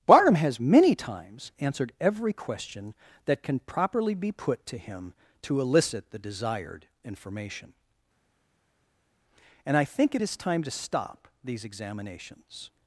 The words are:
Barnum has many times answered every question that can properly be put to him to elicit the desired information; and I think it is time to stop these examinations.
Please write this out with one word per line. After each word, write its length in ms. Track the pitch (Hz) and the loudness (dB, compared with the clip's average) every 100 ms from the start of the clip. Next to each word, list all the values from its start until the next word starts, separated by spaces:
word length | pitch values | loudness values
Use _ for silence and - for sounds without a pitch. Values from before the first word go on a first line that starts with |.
Barnum 300 | - 214 392 | 10 10 10
has 240 | 170 156 120 | 4 2 0
many 360 | 123 240 359 | 6 8 8
times 560 | 196 - 95 85 113 - _ | 4 -4 -10 -12 -18 -20 _
answered 340 | 143 - 123 _ | -6 -4 -6 _
every 320 | 175 214 226 | -2 0 -6
question 600 | - - 107 - 104 104 - - - | -6 -8 -10 -10 -12 -14 -16 -20 -12
that 180 | - 139 | -4 -2
can 160 | - 135 | -2 -4
properly 540 | - - 185 240 220 | -4 -2 -2 0 -2
be 160 | 196 202 | -4 -6
put 340 | - - 120 | -4 -4 -4
to 120 | - 120 | -6 -14
him 360 | - 92 90 - _ _ | -12 -12 -14 -16 _ _
to 180 | - 139 | -4 -4
elicit 500 | 127 156 - 107 - | 4 4 4 -6 -12
the 80 | 107 | -14
desired 680 | 104 95 113 110 85 - _ _ | -12 -6 -6 -6 -8 -14 _ _
information; 680 | - 98 98 104 104 - - _ _ _ _ _ _ _ _ _ _ _ _ _ _ _ _ _ - _ | -14 -14 -12 -10 -10 -14 -18 _ _ _ _ _ _ _ _ _ _ _ _ _ _ _ _ _ -20 _
and 120 | - 147 | 0 2
I 80 | |
think 300 | 139 - 285 | 2 2 2
it 80 | 254 | 2
is 140 | 208 | -4
time 280 | - 185 170 | -4 -2 -2
to 80 | 147 | -2
stop 560 | - - 151 - - - _ | -8 -4 -4 -6 -14 -20 _
these 220 | 127 117 | -10 -8
examinations. 1040 | 107 98 104 104 101 87 - - _ - - _ | -10 -10 -10 -8 -10 -14 -18 -20 _ -18 -18 _